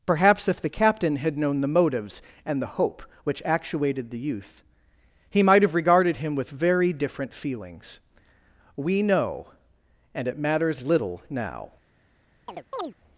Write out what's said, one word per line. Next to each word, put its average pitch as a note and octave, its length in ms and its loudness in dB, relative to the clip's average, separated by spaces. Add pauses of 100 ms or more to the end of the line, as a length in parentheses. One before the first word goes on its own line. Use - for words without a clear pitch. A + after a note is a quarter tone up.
Perhaps F#3 420 4
if F3+ 140 0
the D#3 80 -2
captain G#3+ 480 2
had C#3+ 200 -2
known C#3+ 240 0
the C#3 60 0
motives C#3 540 0 (240)
and C#3+ 160 -2
the A#2+ 60 -4
hope - 360 -4 (200)
which D3 220 -4
actuated C#3+ 680 -2
the A#2+ 80 -10
youth A#2+ 440 -10 (680)
he G3+ 100 4
might G3 200 8
have F#3 120 2
regarded F3 440 4
him D3+ 180 -4
with C3 140 -2
very F3 420 2
different C#3 420 -6
feelings! G2 680 -12 (760)
We F#3 260 0
know C3 460 0 (680)
and B2+ 140 -4
it C3+ 100 -4
matters D3+ 440 0
little B2 480 0
now. D2+ 420 -8 (1500)